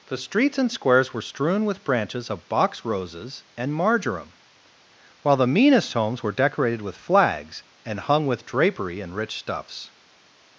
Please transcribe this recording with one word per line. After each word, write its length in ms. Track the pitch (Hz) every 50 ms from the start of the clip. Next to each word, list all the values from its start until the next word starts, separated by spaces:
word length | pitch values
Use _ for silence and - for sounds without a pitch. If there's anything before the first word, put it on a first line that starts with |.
| _
The 100 | - 135
streets 400 | 123 - - - 208 262 285 -
and 140 | - 262 233
squares 420 | - - - 135 123 127 131 - -
were 80 | 117
strewn 420 | - - - - 139 160 185 208 220
with 180 | 214 196 - _
branches 460 | - 131 117 107 - - 123 117 -
of 200 | 107 90 _ _
box 340 | 110 120 165 196 - - -
roses 600 | 117 107 95 92 87 85 85 98 131 143 - _ _ _
and 160 | - 123 139 147
marjoram, 640 | 156 175 214 233 220 170 123 95 82 76 78 - _ _ _ _ _ _ _ _ _ _ _ _ _ _ - _ _
while 140 | _ 143 139
the 120 | 131 127
meanest 460 | 120 139 196 262 294 285 220 - - -
homes 300 | 120 110 107 123 123 -
were 80 | 107
decorated 500 | 101 123 131 143 - - 135 117 117 113
with 140 | 104 101 87
flags, 680 | - - - 180 202 180 120 82 76 76 78 - - _ _ _ _ _
and 160 | 117 107 101
hung 240 | - - 143 156 151
with 200 | 139 123 120 -
drapery 540 | - - 127 156 202 190 - 101 90 85 101
and 160 | 98 85 87
rich 200 | 101 110 - -
stuffs. 540 | - - - 95 73 - - - - - - _ _ _ _ _ _ _ _ _ _ _ _ _